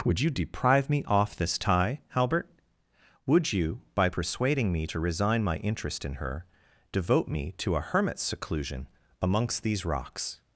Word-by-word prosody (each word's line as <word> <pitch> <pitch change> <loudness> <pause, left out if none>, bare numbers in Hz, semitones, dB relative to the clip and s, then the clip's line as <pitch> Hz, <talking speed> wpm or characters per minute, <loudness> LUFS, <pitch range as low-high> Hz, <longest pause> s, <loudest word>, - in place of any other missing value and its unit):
Would - - +2
you 160 +5 +3
deprive 135 0 +3
me 145 -1 +2
off 105 0 +2
this 90 +1 0
tie, 100 +9 +2
Halbert? 125 +7 +1 0.8
Would 160 -1 +4
you, 85 -4 -1
by 95 -2 +4
persuading 110 +7 0
me 80 -2 -1
to 80 - -5
resign 100 +7 +1
my 85 -6 0
interest 105 -4 -4
in 70 -1 -5
her, 70 +5 -6 0.5
devote 95 -3 +2
me 75 -3 -5
to - - 0
a - - 0
hermit's - - 0
seclusion 70 -3 -4 0.3
amongst 105 +6 +1
these 105 -5 -1
rocks? 85 - -4
95 Hz, 160 wpm, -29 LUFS, 85-125 Hz, 0.8 s, Would